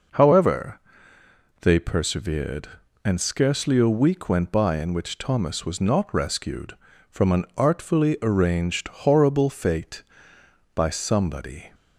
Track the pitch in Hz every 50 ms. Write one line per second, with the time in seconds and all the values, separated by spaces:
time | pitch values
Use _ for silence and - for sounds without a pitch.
0 | _ _ - - 143 147 160 190 175 110 69 64 - - - _ _ _ _ _
1 | _ - _ _ _ _ _ _ _ _ _ _ - - 87 85 - - - 85
2 | 78 - - 76 - 85 78 76 67 69 67 73 - - - _ _ _ _ _
3 | _ 107 92 87 - - - - 139 135 143 - - 151 131 123 117 113 110 110
4 | 135 165 185 - - - 92 87 87 - - 107 107 92 80 78 78 87 87 85
5 | - - - _ - - 131 120 92 73 - - - 82 87 - 95 98 131 185
6 | 208 - - 82 71 71 - - - - 69 62 - - - _ _ - _ _
7 | _ _ _ - 104 95 90 90 87 _ _ - 123 147 165 - - - 170 160
8 | 151 151 151 - - 113 104 95 90 87 87 85 85 87 - - - - - -
9 | - 143 143 156 147 143 143 139 139 139 - - - 92 82 80 85 _ - -
10 | _ _ _ - - - - - _ _ _ _ _ _ _ - 82 78 - -
11 | - - 117 104 98 82 65 67 - 64 64 - - - _ _ _ _ _